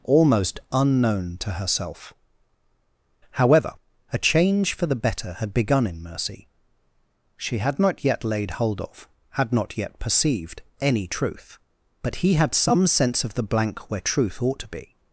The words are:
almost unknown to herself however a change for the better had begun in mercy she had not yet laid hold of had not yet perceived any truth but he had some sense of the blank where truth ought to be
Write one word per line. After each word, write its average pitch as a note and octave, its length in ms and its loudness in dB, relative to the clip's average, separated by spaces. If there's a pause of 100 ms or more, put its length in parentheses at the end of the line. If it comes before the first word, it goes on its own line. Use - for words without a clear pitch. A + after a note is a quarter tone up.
almost C3 560 4 (120)
unknown A#2+ 680 2
to - 120 -6
herself F2 600 -6 (1160)
however C3 440 4 (360)
a - 60 -4
change G3 560 2
for - 140 -2
the C#3+ 80 2
better G#2+ 380 -4
had G#2 200 -6
begun B2 340 2
in E2 140 -8
mercy - 460 -10 (920)
she - 220 -4
had C3 200 -2
not G3 240 2
yet C3 200 0
laid G#2+ 280 -2
hold G#2+ 300 -2
of - 260 -12 (240)
had B2 220 -2
not G#2+ 240 0
yet - 220 -8
perceived A2 600 -2 (200)
any A#2 260 0
truth - 520 -6 (420)
but - 140 -4
he F#3+ 180 2
had D3+ 220 2
some - 320 2
sense B2 360 0
of A2 120 -6
the A#2+ 80 -2
blank A2 460 -2
where G2+ 120 -4
truth - 400 -2
ought B2+ 200 -2
to - 100 -12
be - 260 -14 (180)